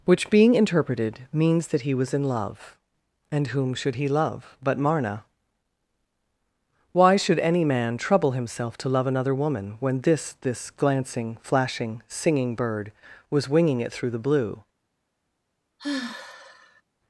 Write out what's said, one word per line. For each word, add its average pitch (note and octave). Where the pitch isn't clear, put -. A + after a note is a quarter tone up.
Which -
being A3
interpreted, B2+
means D#3+
that D3
he C#3
was B2+
in C#3+
love. A2+
And D3
whom B2+
should C3
he C#3+
love C#3
but B2+
Marna? C#3
Why F#3
should F#3+
any E3+
man A#2+
trouble D3+
himself A#2+
to C#3
love C3
another C3
woman A#2
when C3
this D#3
this -
glancing, B2+
flashing, A#2+
singing C3
bird G#2+
was C#3+
winging D3
it A#2
through B2
the A#2
blue? A2+